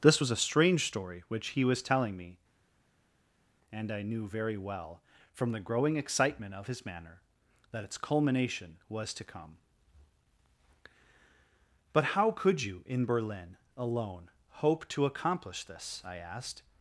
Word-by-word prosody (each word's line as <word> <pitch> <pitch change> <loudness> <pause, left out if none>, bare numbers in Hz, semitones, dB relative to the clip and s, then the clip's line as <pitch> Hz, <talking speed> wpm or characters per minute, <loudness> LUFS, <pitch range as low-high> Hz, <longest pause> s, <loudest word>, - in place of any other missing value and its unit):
This 155 +1 +10
was 140 -5 +2
a 115 - +1
strange 160 - +6
story 90 -2 -6
which 110 -1 -4
he 135 - +2
was 125 0 +3
telling 130 -8 +2
me, 90 0 -14 1.3
and 110 0 -6
I 105 -1 -4
knew 110 0 -4
very 110 +1 -2
well, 90 -5 -8 0.3
from 120 -2 -1
the 110 - -4
growing 125 - +2
excitement 130 -7 +1
of 100 +1 -11
his 125 -1 -6
manner, 85 -3 -12 0.5
that - - -6
its - - -8
culmination 130 - +1
was 110 0 -5
to - - -8
come. 80 +2 -16 2.4
"But 155 0 +7
how 205 +3 +6
could 190 -3 +3
you 90 -3 -5
in 125 -2 0
Berlin, 105 -6 -2 0.2
alone, 110 -8 -4 0.2
hope 155 +2 +2
to 140 - +2
accomplish 140 - -2
this?" - - -9
I 90 -1 -10
asked. 110 +9 -9
110 Hz, 145 wpm, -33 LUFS, 95-130 Hz, 2.4 s, This